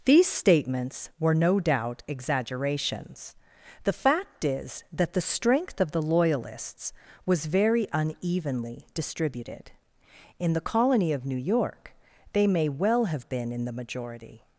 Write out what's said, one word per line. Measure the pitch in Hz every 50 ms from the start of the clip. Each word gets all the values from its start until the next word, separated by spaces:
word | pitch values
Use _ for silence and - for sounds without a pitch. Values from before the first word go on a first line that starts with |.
| _
These | - 285 330 359
statements | - - - - 196 175 151 - 131 131 127 123 131 - - - - _ _
were | 160 160 160
no | 160 165 175 196 202
doubt | 165 165 143 117 113 120 120 - -
exaggerations. | - 147 127 123 - 143 131 120 - 131 127 139 143 147 143 - - 110 104 - - - - - - - - _ _ _ _ - - - - -
The | 202 190
fact | - - 269 302 349 392 - _ _ -
is | 143 135 135 139 127 - - - _
that | - 147 175 - -
the | 185
strength | - - - - - 233 254 294 359 - - -
of | 185 151
the | - 165
Loyalists | 151 156 160 170 170 165 151 127 - 110 - - - - - - - - - - - - - - _
was | 180 185 156 151
very | 156 156 190 208 220 233 233 214 -
unevenly | - 156 156 156 156 _ - 175 175 185 156 147 131 123 117 117 120 - - _ _
distributed. | - 151 - - - 165 147 123 123 117 - - - - - - _ _ _ _ _ _ _ - - - - _ _
In | 180 170 160
the | 165
colony | 160 - - 226 240 262 262 220 180 160
of | 147 131 123
New | 135 131 127
York | 127 160 214 247 185 - - - _ - - _ _ _ _ _ _ -
they | - 202 208
may | 208 185 170 156 151
well | 139 139 185 214 233 240 240
have | 180 156 131 - _
been | 131 123 120 117
in | 120 120 120
the | 123
majority. | 117 123 123 - - 127 120 120 117 117 113 - 117 117 _ _ _